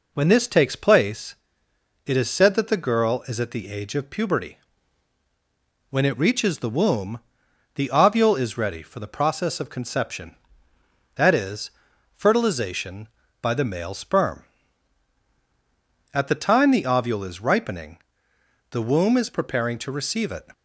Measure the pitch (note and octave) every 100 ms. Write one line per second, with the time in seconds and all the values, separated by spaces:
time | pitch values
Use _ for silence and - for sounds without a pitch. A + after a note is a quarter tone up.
0 | _ - D3+ A#3+ A#3+ - C3+ - - G#3
1 | G2+ A2 - - _ _ _ _ _ _
2 | - C3 A#2+ - G3 G3+ - G3+ C3 A#2
3 | A2+ B2 - A2 A#2 A#2+ G2 G#2 G#2 D3
4 | C#3+ - G#3+ D3 D#2+ - _ _ _ _
5 | _ _ _ _ _ _ _ _ _ C3+
6 | C#3 A#2 E3+ - G#3 D3+ A#2 B2 G#3+ A2+
7 | F#2+ A2 _ _ _ _ _ - C3+ C3+
8 | G3 A3 A3 D3 A#2+ - G#2 E2 - -
9 | G#2 - D3+ - F3 - C3+ - A#2+ C#3
10 | A#2 - D#2+ _ _ _ _ _ _ _
11 | _ - D#3+ D3+ F#2+ G#2 - _ _ _
12 | _ _ G3+ A#3 A#3 C#3 G2 F2+ F#2+ F#2+
13 | A2 _ _ _ A#2 B2+ B2+ F2+ E2+ G2
14 | - F#3+ C3+ C#2+ _ _ _ _ _ _
15 | _ _ _ _ _ _ _ _ _ _
16 | _ C#3+ C#3 C#3+ - A#3 C#4+ A#3+ B2+ B2+
17 | A#2+ G#2+ F#2+ F2 A2+ G#3+ - F2+ D#2 D#2+
18 | _ _ _ _ _ _ _ B2 A2+ D3+
19 | G3 B3+ A3 - D#3+ B2 A#2+ A#2 - C#3
20 | - A3 G#3 F2 - -